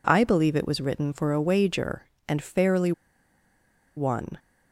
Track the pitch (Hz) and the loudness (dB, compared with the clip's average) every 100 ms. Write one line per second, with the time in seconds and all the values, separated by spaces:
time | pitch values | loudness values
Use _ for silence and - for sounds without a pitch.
0 | - 170 233 185 156 147 - 147 135 - | 2 2 4 4 2 0 -2 -4 -4 -2
1 | 147 143 151 147 151 196 196 - - - | -4 -2 -2 0 0 2 0 -2 -6 -8
2 | _ _ - 147 - - 190 185 180 165 | _ _ -4 -4 -2 0 2 2 0 -2
3 | _ _ _ _ _ _ _ _ _ 147 | _ _ _ _ _ _ _ _ _ -6
4 | 139 113 - - _ _ _ | -2 -2 -6 -12 _ _ _